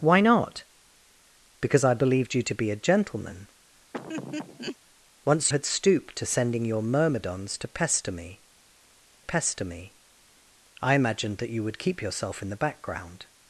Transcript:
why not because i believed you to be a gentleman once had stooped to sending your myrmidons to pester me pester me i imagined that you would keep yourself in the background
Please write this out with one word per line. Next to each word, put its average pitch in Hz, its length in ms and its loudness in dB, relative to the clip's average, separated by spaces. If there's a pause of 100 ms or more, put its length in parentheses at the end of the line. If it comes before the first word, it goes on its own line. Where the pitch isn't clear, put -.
why 170 180 8
not 214 440 4 (960)
because 131 220 4
i 127 100 6
believed 131 400 2
you 127 80 2
to 110 140 -2
be 107 160 0
a 104 140 -6
gentleman 101 640 0 (1700)
once 147 260 2
had 143 160 0
stooped - 520 0
to 110 100 -6
sending 120 380 0
your 110 180 0
myrmidons 110 760 0
to - 80 -8
pester - 440 -4
me 87 320 -12 (760)
pester - 440 -2
me 87 320 -12 (880)
i 135 140 4
imagined 110 420 0
that 120 120 -6
you 113 140 -4
would 110 140 -4
keep 185 240 -4
yourself 98 400 -6
in 98 80 -6
the 101 120 -6
background 92 640 -8 (260)